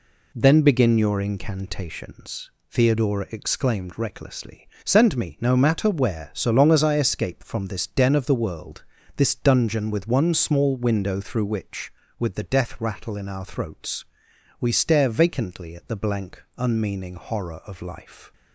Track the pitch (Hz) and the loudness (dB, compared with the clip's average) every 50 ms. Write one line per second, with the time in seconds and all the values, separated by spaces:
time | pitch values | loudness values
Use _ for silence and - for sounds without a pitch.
0 | _ _ _ _ _ _ _ 123 107 135 147 156 143 143 123 117 120 117 117 113 | _ _ _ _ _ _ _ 4 6 6 6 8 6 6 4 6 4 4 4 4
1 | 107 104 104 98 98 101 101 92 - 101 95 95 98 - - - 90 80 - - | 2 2 0 -2 -2 -4 -6 -4 -4 -6 -4 -6 -8 -8 -8 -8 -8 -8 -10 -12
2 | - - - - - - - - - - _ _ _ _ - - 117 117 113 110 | -14 -16 -16 -18 -14 -12 -12 -12 -12 -16 _ _ _ _ 0 2 2 4 4 2
3 | 113 101 104 101 90 - - 107 - - - - - 127 113 101 92 90 - - | 0 0 -2 -4 -4 -6 -10 -4 -2 -2 -2 0 0 -2 0 -2 -6 -8 -8 -6
4 | 113 104 _ - - - - - - - - _ _ - _ - - - - 202 | -8 -8 _ -12 -16 -12 -12 -14 -14 -14 -18 _ _ -20 _ -10 -4 4 4 6
5 | 247 214 139 127 98 85 - _ 120 123 127 127 135 151 165 - - 214 185 151 | 6 6 2 0 -4 -4 -6 _ 0 2 2 4 2 2 0 0 -2 -2 0 2
6 | 131 104 85 80 78 - - - - 123 110 127 143 156 165 143 151 151 147 151 | 0 -2 -2 -6 -12 -10 -6 -2 0 2 4 4 6 6 6 4 4 2 0 2
7 | 139 - - - 110 90 - _ - - - 107 98 92 101 - - - _ - | 2 2 2 0 -2 -6 -6 _ -14 -8 -6 -6 -4 -4 -2 -4 -4 -2 _ 2
8 | 127 131 143 147 131 - 139 117 117 98 87 78 - - 76 - - - _ _ | 2 4 2 0 2 0 0 0 0 -4 -4 -6 -10 -14 -16 -18 -20 -20 _ _
9 | _ - - - 139 - - - - 143 131 127 120 110 104 110 104 110 107 101 | _ -18 0 2 2 2 2 2 4 4 4 4 4 2 0 -2 -2 -2 -2 -4
10 | 92 107 120 135 156 175 165 - - - 147 139 143 143 135 123 120 120 113 107 | -2 0 0 2 2 2 2 2 2 2 2 2 2 2 0 0 0 2 2 2
11 | 95 101 95 98 101 - - 113 107 101 107 95 - _ - - - - _ _ | 0 -2 -4 -4 -6 -4 -4 -4 -2 -2 -4 -8 -8 _ -14 -14 -14 -14 _ _
12 | _ _ _ _ 120 113 90 - 98 - - 135 123 - - - 113 113 101 - | _ _ _ _ -4 -4 -4 -6 -6 0 0 0 0 -2 -6 -6 -6 -6 -6 -6
13 | - 117 104 104 98 98 98 95 92 - - - 101 78 78 _ - - - - | -10 -8 -8 -8 -8 -8 -8 -8 -10 -8 -6 -8 -8 -8 -8 _ -6 -6 -6 -6
14 | - _ _ _ _ _ _ _ _ _ _ _ 127 120 117 - - - 160 147 | -8 _ _ _ _ _ _ _ _ _ _ _ -2 0 0 0 2 4 4 4
15 | 139 123 110 117 170 175 - - 113 90 - - 87 82 85 85 _ _ 117 98 | 4 2 2 2 2 2 2 -4 -6 -6 -8 -12 -14 -12 -14 -14 _ _ -6 -2
16 | - 104 101 98 98 87 - - _ _ _ - 127 123 113 113 107 104 101 95 | -2 -2 -2 -2 -6 -10 -14 -20 _ _ _ -4 -2 0 0 0 0 -2 -2 -4
17 | 95 90 90 85 - - 113 104 92 85 80 82 - - 95 - 90 90 87 - | -8 -10 -12 -14 -8 -6 -6 -4 -4 -6 -8 -10 -12 -14 -12 -10 -10 -10 -10 -12
18 | - - - - - - _ _ _ _ | -16 -20 -20 -20 -20 -20 _ _ _ _